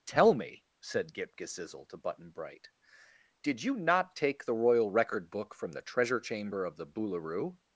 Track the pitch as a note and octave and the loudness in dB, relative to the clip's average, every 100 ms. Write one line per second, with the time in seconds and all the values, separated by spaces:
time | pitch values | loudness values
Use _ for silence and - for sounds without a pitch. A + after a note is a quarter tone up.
0 | - C#3+ G#3 D3 C2+ - _ _ - A#2 | 2 6 8 6 -2 -12 _ _ -4 -2
1 | E2 G2 F2 - E2+ - E2 C#2 C#2 F2 | -2 -6 -10 -8 -10 -8 -10 -12 -16 -8
2 | F2 - E2+ E2 D2+ C#2+ - _ _ - | -8 -8 -14 -12 -12 -12 -20 _ _ -20
3 | - _ _ _ C#3+ A2+ F#3+ C4 E3 F3+ | -20 _ _ _ -4 -2 -2 0 2 2
4 | F3+ - C#3+ C#3 - A2+ A#2 A#2+ G#2+ G#2 | 0 -2 -2 0 -2 2 6 6 4 2
5 | A#2 G#2+ E2+ G2+ G#2 - F#2+ C3 - - | 2 -2 -6 -8 -8 -8 -8 -8 -4 0
6 | A#2+ B2 - A2 G#2 G2 F2+ D#2 D#2+ A2 | 2 0 -2 -6 -4 -4 -6 -6 -8 -4
7 | G#2+ F2 D#2+ F2 E3+ F3+ _ | -2 -2 -4 -4 -4 -8 _